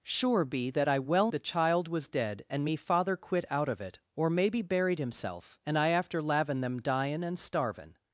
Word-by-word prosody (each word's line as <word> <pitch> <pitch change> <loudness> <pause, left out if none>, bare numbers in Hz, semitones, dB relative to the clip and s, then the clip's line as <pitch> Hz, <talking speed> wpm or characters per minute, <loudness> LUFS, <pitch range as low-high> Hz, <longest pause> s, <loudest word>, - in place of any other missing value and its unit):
Sure 245 -8 +2
be 130 -3 -3
that 145 +1 +1
I 140 -1 +4
well 175 +11 +3
the 230 - -1
child 170 +1 +2
was 165 -4 -3
dead, 105 -6 -3
and 140 +1 -1
me 155 +2 0
father 180 +4 +1
quit 180 -1 -2
out 145 +1 0
of 120 -6 -3
it, 95 -2 -10 0.2
or 160 +2 +1
maybe 195 +8 +2
buried 185 -3 +1
himself, 115 - -7
and 150 +1 +1
I 150 +1 +4
after 170 0 +1
lavin' 150 -2 +1
them 125 -1 -3
dyin' 140 +6 0
and 175 +1 -4
starvin'. - - -4
155 Hz, 205 wpm, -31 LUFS, 135-175 Hz, 0.2 s, I